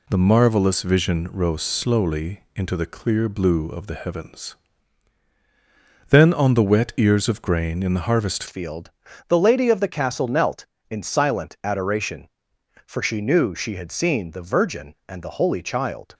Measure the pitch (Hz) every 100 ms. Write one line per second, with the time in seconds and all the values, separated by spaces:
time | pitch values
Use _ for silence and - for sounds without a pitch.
0 | _ 98 92 113 120 110 95 - 90 92
1 | 85 85 85 92 87 78 - - 120 117
2 | 90 78 80 104 _ - 92 87 85 -
3 | 117 110 113 104 92 82 80 87 101 76
4 | 90 82 78 - - - _ _ _ _
5 | _ _ _ _ _ _ _ _ _ _
6 | _ 143 160 175 135 120 98 104 117 -
7 | 104 104 110 104 - 85 82 85 95 90
8 | 87 117 104 - - 98 82 80 - _
9 | - - _ 170 202 254 247 208 190 -
10 | 131 - 123 139 120 71 - _ _ 110
11 | - - 143 107 82 - 101 98 95 107
12 | 104 73 76 _ _ _ _ _ _ 127
13 | - 110 104 170 117 85 - 92 90 -
14 | 175 131 85 90 90 135 214 78 71 _
15 | - 92 80 - 180 101 - 123 131 58
16 | -